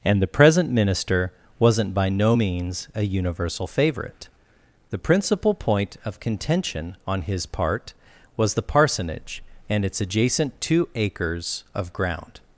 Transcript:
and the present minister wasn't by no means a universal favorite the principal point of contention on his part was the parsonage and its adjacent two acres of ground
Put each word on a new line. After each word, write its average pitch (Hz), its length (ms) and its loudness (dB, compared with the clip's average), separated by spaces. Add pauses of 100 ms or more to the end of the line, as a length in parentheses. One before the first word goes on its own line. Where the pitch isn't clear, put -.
and 101 180 2
the 92 60 2
present 156 440 6
minister 95 600 0 (280)
wasn't 107 340 2
by 95 160 0
no 104 260 2
means 90 640 -2
a 107 80 -2
universal 92 640 -2
favorite - 640 -4 (600)
the 110 80 -6
principal 202 560 2
point 101 500 0
of - 160 -8
contention 107 720 -2 (120)
on 95 160 -2
his 90 240 -4
part - 480 -4 (420)
was 110 180 0
the 110 80 0
parsonage - 800 -2 (260)
and 104 160 0
its - 160 -4
adjacent 113 600 0
two 165 340 0
acres 87 720 -4 (100)
of 90 180 -6
ground 85 480 -6 (160)